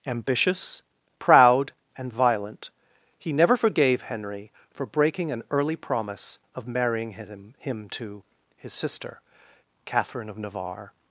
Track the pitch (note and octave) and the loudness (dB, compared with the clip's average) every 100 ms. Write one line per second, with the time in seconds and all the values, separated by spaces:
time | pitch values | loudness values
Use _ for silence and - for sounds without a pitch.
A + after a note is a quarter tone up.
0 | - A#2+ A2+ B2 - F3+ - - _ _ | -4 -4 -2 2 0 -2 -8 -14 _ _
1 | _ _ - D3+ B2 B2+ C#3 _ _ - | _ _ 8 10 10 6 0 _ _ -10
2 | B2+ A2+ B2 A2 G2+ - - _ _ _ | -8 2 2 2 -4 -12 -18 _ _ _
3 | _ _ E3 C#3+ F3 A#3+ A3 D#3 C3+ B2 | _ _ -4 2 4 4 2 4 2 2
4 | - A2+ G#2 G2+ G#2+ _ _ - A#2+ D3+ | -2 -8 -8 -10 -12 _ _ -10 -4 0
5 | D3+ E3+ E3 A#2 - C#3+ D3 D#3+ - B2 | 0 0 -4 -6 -2 -2 -2 -6 -4 -4
6 | G#2 G2+ - - _ - A#2 B2 A#2+ A2+ | -4 -10 -14 -16 _ -12 -6 -2 0 -2
7 | A2+ G2 G2+ G2+ G2+ - C#3+ A2+ G#2 - | -6 -10 -14 -14 -18 -10 -8 -8 -8 -10
8 | A2 G#2 _ _ _ _ - - D3+ - | -10 -14 _ _ _ _ -14 -8 -8 -6
9 | - - _ _ - _ _ _ - A#2+ | -12 -14 _ _ -20 _ _ _ -4 -4
10 | G#2+ B2 G#2+ G#2 G#2 G2 F#2 G2 G2+ _ | -2 -8 -10 -8 -8 -6 -8 -10 -14 _
11 | _ | _